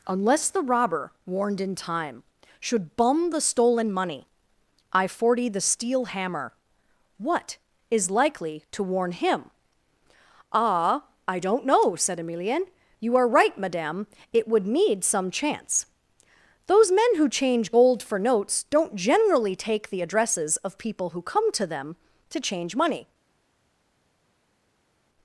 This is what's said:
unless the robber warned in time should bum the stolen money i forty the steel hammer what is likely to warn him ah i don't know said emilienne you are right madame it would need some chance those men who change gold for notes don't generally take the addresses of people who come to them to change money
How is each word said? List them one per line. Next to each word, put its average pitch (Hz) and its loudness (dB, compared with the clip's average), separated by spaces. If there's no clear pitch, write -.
unless 202 0
the 381 -2
robber 240 -2
warned 196 -4
in 190 -4
time 156 -8
should 196 -4
bum 311 2
the 311 -2
stolen 233 2
money 180 -6
i 190 2
forty 240 0
the 196 -4
steel 247 -2
hammer 175 -6
what 302 -4
is 196 -2
likely 196 -2
to 202 -6
warn 185 -2
him 202 -2
ah 208 2
i 185 -4
don't 196 -2
know 277 4
said 170 -4
emilienne 180 -4
you 233 0
are 254 4
right 320 4
madame 170 -4
it 226 2
would 220 2
need 240 2
some 185 0
chance - -4
those 403 6
men 440 4
who 302 4
change 240 0
gold 240 6
for 208 -4
notes 208 0
don't 294 2
generally 247 2
take 214 -4
the 185 -4
addresses 170 0
of - -8
people 185 -6
who 175 -8
come 427 0
to 214 -2
them 151 -8
to 320 -8
change 175 -6
money 247 -2